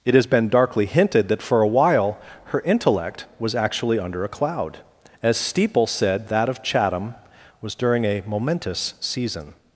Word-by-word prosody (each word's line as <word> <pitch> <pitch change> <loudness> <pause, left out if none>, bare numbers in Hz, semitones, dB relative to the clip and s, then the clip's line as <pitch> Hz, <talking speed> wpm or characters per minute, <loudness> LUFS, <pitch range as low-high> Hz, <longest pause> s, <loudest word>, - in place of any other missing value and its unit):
It 125 - +1
has 130 -2 +7
been 115 -3 +2
darkly 125 -2 +3
hinted 165 - +3
that 110 - -1
for 120 -4 +2
a 105 - +5
while 105 -3 +3 0.3
her - - -3
intellect - - 0
was 115 -1 -3
actually 115 0 0
under 90 -2 -6
a 100 - -4
cloud, 145 - -4 0.4
as 115 0 +2
steeple 120 - +1
said 100 +1 -1
that 110 +2 +1
of 130 0 -6
Chatham 100 -2 -1 0.5
was 105 -2 -8
during 120 -2 +1
a 100 -1 -2
momentous 105 - -3
season. 85 -12 -5
115 Hz, 165 wpm, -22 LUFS, 105-125 Hz, 0.5 s, has